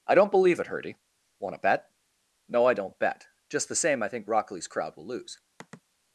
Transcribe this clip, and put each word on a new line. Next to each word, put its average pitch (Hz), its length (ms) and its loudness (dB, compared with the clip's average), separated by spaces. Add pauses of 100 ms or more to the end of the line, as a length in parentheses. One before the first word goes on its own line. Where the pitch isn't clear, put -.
"I 127 80 4
don't 202 160 6
believe 185 280 4
it, - 60 -4
Hurdy." 85 300 -10 (420)
"Want 92 160 -8
to - 60 -16
bet?" - 320 0 (560)
"No, 120 180 2
I 123 80 4
don't 98 240 -6
bet. - 300 -4 (220)
Just - 200 -6
the 120 60 -8
same, 139 260 0
I 104 80 -2
think 110 180 -10
Rockley's 104 400 -2
crowd 80 280 -6
will 76 100 -18
lose." - 340 -12 (760)